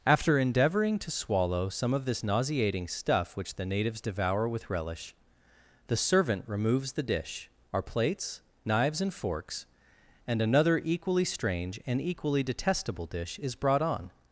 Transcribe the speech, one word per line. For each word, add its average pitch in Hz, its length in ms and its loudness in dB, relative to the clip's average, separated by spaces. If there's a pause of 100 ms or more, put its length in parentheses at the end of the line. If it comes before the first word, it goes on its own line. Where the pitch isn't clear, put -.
After 147 340 4
endeavoring 156 580 2
to 185 140 -6
swallow 92 580 2
some 123 240 0
of 135 120 -2
this 127 180 -2
nauseating 107 640 0
stuff, - 500 0
which - 180 -6
the 92 120 -6
natives 107 340 0
devour 101 480 0
with 117 200 -6
relish, 85 440 -6 (760)
the 117 100 0
servant 151 500 2
removes 113 460 0
the 151 80 -2
dish, 101 480 -4 (240)
our 95 80 0
plates, - 580 -2 (240)
knives 131 380 2
and 196 120 -2
forks, - 520 -6 (600)
and 117 140 0
another 147 380 4
equally 180 480 0
strange 92 600 -4
and 127 140 0
equally 147 420 -2
detestable 123 680 -2
dish 85 340 -6
is 127 140 -4
brought 139 260 2
on. 113 300 -4 (200)